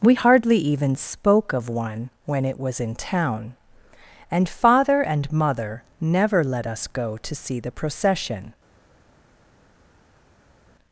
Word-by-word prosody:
We 245 +3 +8
hardly 240 -2 +6
even 145 -3 0
spoke 205 +7 +1
of 125 -2 -3
one 115 +1 -6
when 140 -2 -2
it 135 0 -4
was 130 -2 -4
in 115 -2 -4
town, 125 - -3 0.8
and 180 +1 +2
father 270 - +5
and 145 - -2
mother 115 -8 -1 0.2
never 180 +2 +2
let 125 -3 -3
us 115 -1 -5
go 115 -4 -5
to 150 - -9
see 130 -3 -6
the 125 +1 -8
procession." 145 - -2
140 Hz, 125 wpm, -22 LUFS, 120-185 Hz, 0.8 s, We